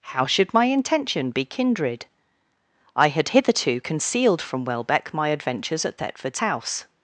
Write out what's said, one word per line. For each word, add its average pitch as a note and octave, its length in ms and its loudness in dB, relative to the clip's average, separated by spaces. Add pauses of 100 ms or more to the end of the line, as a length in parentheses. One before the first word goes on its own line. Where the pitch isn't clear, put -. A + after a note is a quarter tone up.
How C3 240 -2
should - 280 0
my A#3 120 6
intention C4 640 0
be C3 140 -2
kindred? D#3+ 600 -2 (920)
I D3 140 6
had D3 200 0
hitherto D3 500 2
concealed F3 640 0
from B2+ 240 -4
Welbeck B2 480 -2
my D3+ 160 -2
adventures D3+ 560 -4
at - 140 -6
Thetford's - 420 -8
house. - 520 -6 (160)